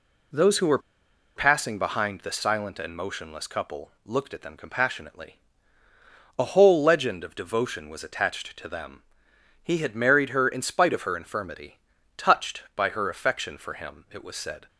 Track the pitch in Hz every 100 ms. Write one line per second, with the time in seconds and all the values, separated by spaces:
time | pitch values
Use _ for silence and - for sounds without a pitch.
0 | _ _ _ 143 190 202 170 139 _ _
1 | _ _ _ - 143 147 - 104 92 117
2 | 104 95 - - 107 107 101 87 82 85
3 | 95 - 80 78 - 107 92 73 76 _
4 | 101 120 - 82 - 76 82 - 127 -
5 | 78 - 78 _ _ _ _ _ _ _
6 | - - _ - 123 185 202 170 147 165
7 | 127 90 82 - 95 113 120 - 76 78
8 | 80 - 95 - - - 82 82 71 69
9 | _ _ _ _ _ _ - 165 147 107
10 | 123 143 135 135 127 127 - - 180 120
11 | - 87 - 107 92 71 73 _ _ _
12 | _ - - - - - - - 98 107
13 | 98 - 131 - - 73 - 80 78 73
14 | _ 101 90 - 76 76 -